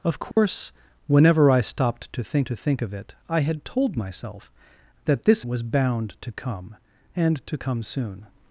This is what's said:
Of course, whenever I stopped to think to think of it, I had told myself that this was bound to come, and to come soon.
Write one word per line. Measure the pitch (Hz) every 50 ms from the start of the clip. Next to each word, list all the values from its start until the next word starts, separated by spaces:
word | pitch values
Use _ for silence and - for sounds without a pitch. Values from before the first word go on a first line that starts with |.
| -
Of | 170 156 -
course, | - - - 220 214 190 - - - - _ _ _ _ _ _ _
whenever | - 139 143 156 165 165 156 147 139
I | 131 127
stopped | 117 - - - 135 120 - - - - -
to | - 113
think | - - 147 131
to | - 120
think | - - 147 143 -
of | 120 98 101
it, | 98 101 - - _ _ -
I | 165 165
had | 139 151 160 151 _
told | - - 262 277 247 160
myself | 120 98 95 95 - - 107 101 95 - _ _ _ _ _ _ _ _ _ _ _ _
that | - 143 123 _
this | 214 220 - -
was | 120 123 120
bound | 117 117 110 139 131 127 120 113 113 104 - _
to | - 123
come, | - - - 131 107 92 92 - 107 - _ _ _ _ _ _ _
and | 180 170 160 160 139 _
to | - 151
come | 143 - 135 123 117
soon. | 113 - - 135 123 107 95 95 107 - _ _ _ _